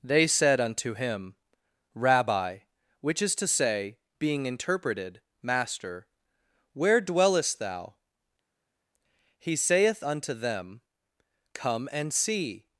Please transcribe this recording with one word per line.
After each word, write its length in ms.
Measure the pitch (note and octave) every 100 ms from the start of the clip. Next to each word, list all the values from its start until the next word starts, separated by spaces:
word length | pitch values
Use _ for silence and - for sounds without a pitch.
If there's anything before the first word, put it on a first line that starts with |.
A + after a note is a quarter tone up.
They 220 | B2+ D3
said 340 | D#3+ - D3 C3
unto 360 | A#2 A2 A#2+
him, 400 | A2 B2+ G#2 F#2 F#2 _ _ _ _ _
Rabbi, 640 | A2+ B2+ B2+ A#2 G2+ F#2 F#2+ _ _ _ _
(which 200 | C#3+ E3
is 140 | G#3
to 120 | - F#3+
say, 520 | - B2+ G#2+ G2+ A2+ _ _
being 300 | D3+ D3 C3
interpreted, 760 | B2 - F#3 B2+ G2+ F#2 F#2 _ _
Master,) 640 | B2 B2+ B2 - F#2+ F2+ _ _ _ _ _ _ _
where 280 | C3+ F3+ A#3
dwellest 580 | F#3 F3 F#3+ F3+ C#3 -
thou? 380 | G2+ F2+ F#2+ _ _ _ _ _ _ _ _ _ _ _ _ _ _ _
He 160 | E3+
saith 480 | D#3 - F3+ G#3 G#3+
unto 300 | C#3+ D3+ D3
them, 480 | A2+ A#2 G#2 F2+ G#2+ _ _ _ _ _ _ _
Come 380 | - B2+ A2+ C3+
and 220 | D3 D3+
see. 540 | - - G#3+ C#3+ F#2 _